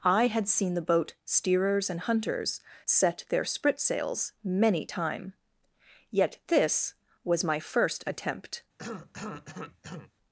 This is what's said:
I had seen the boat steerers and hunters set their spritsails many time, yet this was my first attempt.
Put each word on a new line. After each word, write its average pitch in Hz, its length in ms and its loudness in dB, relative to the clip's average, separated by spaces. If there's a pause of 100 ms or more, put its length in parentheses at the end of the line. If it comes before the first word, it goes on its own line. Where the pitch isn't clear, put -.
I 202 240 6
had 220 200 0
seen 180 260 0
the 175 80 0
boat 170 320 2 (120)
steerers 196 640 2
and 170 100 -4
hunters 196 600 -2 (240)
set - 440 2
their 160 140 2
spritsails - 880 -2 (120)
many 190 420 2
time, 170 480 -6 (760)
yet 190 380 0
this 190 460 2 (300)
was 170 200 2
my 156 160 0
first - 480 0
attempt. - 560 -6 (1700)